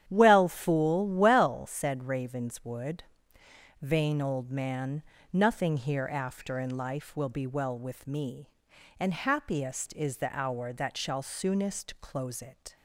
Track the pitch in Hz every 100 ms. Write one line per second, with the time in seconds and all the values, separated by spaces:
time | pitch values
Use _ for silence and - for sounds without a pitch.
0 | - 190 226 202 180 - - 160 156 170
1 | 202 185 208 254 156 120 - - 147 131
2 | 127 131 123 127 120 - 117 120 131 170
3 | - _ _ _ - - - _ 139 160
4 | 151 147 139 131 123 135 131 127 131 147
5 | - - - 180 208 - 175 151 123 139
6 | 131 147 127 - - 131 131 127 127 143
7 | - 147 139 139 131 139 131 123 127 -
8 | - 143 139 131 147 _ _ - - -
9 | 190 160 269 294 - 156 131 - - -
10 | 147 123 131 135 135 123 120 123 135 -
11 | - 135 - - 185 196 196 - - -
12 | - 139 127 120 - - - _